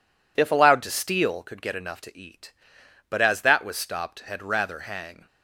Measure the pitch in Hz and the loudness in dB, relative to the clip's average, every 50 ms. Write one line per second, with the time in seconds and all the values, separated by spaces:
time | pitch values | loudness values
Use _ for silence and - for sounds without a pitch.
0 | _ _ _ _ _ _ _ - 151 147 156 143 147 147 139 127 - 98 - - | _ _ _ _ _ _ _ 0 2 2 4 6 8 8 8 6 2 -6 -6 -6
1 | - - 185 185 165 107 85 87 87 - 113 95 - 101 92 95 92 87 85 - | -4 -4 -2 0 0 0 -2 -4 -12 -14 -16 -8 -8 -6 -6 -6 -8 -10 -12 -12
2 | - - _ - 95 82 - _ - - _ _ _ _ _ - _ _ _ _ | -16 -20 _ -18 -20 -20 -20 _ -20 -20 _ _ _ _ _ -20 _ _ _ _
3 | _ _ 107 107 113 110 107 104 - 131 147 - - 104 90 - - - 92 85 | _ _ 0 2 4 2 2 2 4 4 4 4 2 -8 -8 -8 -8 -8 -6 -8
4 | 85 85 _ - - - 101 92 98 98 107 107 101 92 87 78 - 110 101 92 | -8 -8 _ -20 -14 -12 -12 -12 -6 -4 -2 -2 -2 -4 -8 -14 -12 -12 -12 -12
5 | 85 82 85 80 _ _ _ _ | -12 -14 -18 -20 _ _ _ _